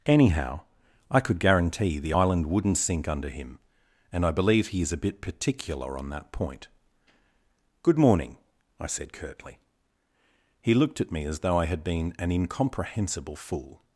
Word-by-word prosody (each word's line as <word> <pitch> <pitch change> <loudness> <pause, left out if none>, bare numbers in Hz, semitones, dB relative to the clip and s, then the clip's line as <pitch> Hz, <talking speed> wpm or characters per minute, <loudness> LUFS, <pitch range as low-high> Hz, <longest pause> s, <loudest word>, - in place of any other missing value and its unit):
"Anyhow, 110 - +5 0.5
I - - +6
could - - -1
guarantee 90 -2 +3
the 80 +2 -4
island 90 -2 +3
wouldn't 100 -1 +2
sink 80 -3 0
under 75 -2 -4
him 60 -1 -13 0.5
and 85 0 0
I 80 - +3
believe 110 +5 +4
he 95 -5 -3
is 85 - -1
a - - -1
bit 100 0 -4
particular 70 - -5
on 70 +1 -9
that 75 0 -11
point." - - -7 1.1
"Good 170 -2 +4
morning," 95 - +5 0.4
I - - -6
said - - -5
curtly. - - -14 1.0
He 115 - +4
looked 145 +3 +3
at - - -3
me 80 -3 -5
as 75 +1 -6
though 90 -2 +2
I 85 - +2
had 80 -2 -4
been 85 0 -3
an 85 0 -2
incomprehensible 100 +2 -3
fool. - - -10
85 Hz, 165 wpm, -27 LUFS, 80-100 Hz, 1.1 s, I